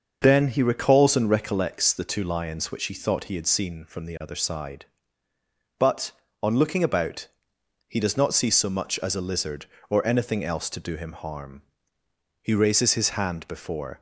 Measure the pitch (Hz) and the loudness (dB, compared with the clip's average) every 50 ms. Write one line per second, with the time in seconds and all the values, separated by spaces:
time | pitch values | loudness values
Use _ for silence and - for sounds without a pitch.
0 | _ _ _ _ - 131 135 139 143 135 107 143 123 120 120 - - - 135 139 | _ _ _ _ 6 6 6 6 4 2 2 2 2 2 0 0 4 6 8 8
1 | 143 139 - 127 117 104 107 107 - - 104 95 92 85 - - - - - - | 8 6 4 2 4 4 2 2 2 -2 -2 -2 -2 -2 -2 0 0 0 0 -2
2 | 110 - - 104 98 87 85 85 85 82 80 82 - - - - - - 98 - | -4 -4 -4 -4 -2 -2 -2 -2 -2 -4 -4 -6 -6 -8 -6 -8 -8 -8 -8 -4
3 | - 110 98 - - - 98 87 80 - - - 101 90 85 80 76 _ - 90 | -2 0 0 0 -2 -6 -6 -4 0 0 0 0 -2 -4 -6 -10 -14 _ -10 -10
4 | 82 85 85 78 78 76 90 - - - 85 78 73 71 69 - - _ _ _ | -8 -8 -8 -10 -10 -10 -6 -6 -4 -4 -4 -6 -6 -8 -10 -14 -18 _ _ _
5 | _ _ _ _ _ _ _ _ _ _ _ _ _ _ _ _ 131 131 - - | _ _ _ _ _ _ _ _ _ _ _ _ _ _ _ _ 2 2 2 0
6 | - - _ _ _ _ _ _ - 107 113 127 151 - - 185 175 147 - 87 | -8 -10 _ _ _ _ _ _ 0 2 4 4 2 2 2 0 0 2 2 0
7 | 82 78 - - - _ _ _ _ _ _ _ _ _ _ _ _ _ - 117 | 0 -2 -4 -10 -14 _ _ _ _ _ _ _ _ _ _ _ _ _ -2 0
8 | 101 104 - 135 139 - - - - 117 - - - 101 95 95 - - - - | 0 0 2 2 0 2 2 0 0 2 2 0 0 0 -2 -4 -4 -4 -6 -4
9 | - 95 92 98 90 95 92 85 - 78 73 73 - _ - - - _ 104 104 | -4 -4 -4 -4 -4 -4 -4 -4 -4 -4 -8 -8 -12 _ -20 -20 -6 _ 0 2
10 | - 113 120 123 117 - 113 104 78 82 85 80 - - - 85 - 90 82 78 | 2 4 2 0 0 0 -4 -2 -2 -2 -4 -4 -4 -6 -8 -6 -6 -6 -6 -6
11 | 85 80 76 - - 80 76 73 71 67 67 69 _ _ _ _ _ _ _ _ | -6 -10 -10 -10 -10 -8 -8 -8 -10 -12 -16 -18 _ _ _ _ _ _ _ _
12 | _ _ _ _ _ _ _ _ _ - 110 101 107 104 107 - 123 113 - 117 | _ _ _ _ _ _ _ _ _ 0 4 4 4 4 4 2 2 2 2 2
13 | 107 - - 110 98 92 85 82 - - 85 - - - 85 76 71 67 76 - | 0 -2 0 0 -2 -2 -2 -6 -8 -10 -12 -10 -8 -6 -6 -6 -6 -8 -10 -12